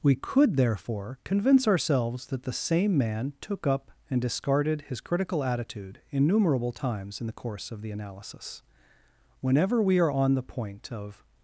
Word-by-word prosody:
We 140 -2 +6
could 270 - +3
therefore 115 0 -1
convince 255 +6 +4
ourselves 125 - +2
that 130 -2 -5
the 130 - -5
same 180 +2 +2
man 115 +2 -1
took 200 -6 -5
up 135 0 0 0.2
and 130 -3 +1
discarded 145 +5 0
his 130 -4 -7
critical 175 -4 -1
attitude 115 -6 -5
innumerable 145 - +3
times 105 -5 -5
in 115 - -4
the 110 - -4
course 110 -3 -8
of 110 -3 -10
the 110 -1 -7
analysis. 100 -1 -10 0.8
Whenever 175 - +3
we 190 -3 +4
are 165 -4 +4
on 135 0 +3
the 130 - -2
point 105 -4 -9
of 105 -2 -10
130 Hz, 165 wpm, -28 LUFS, 115-160 Hz, 0.8 s, We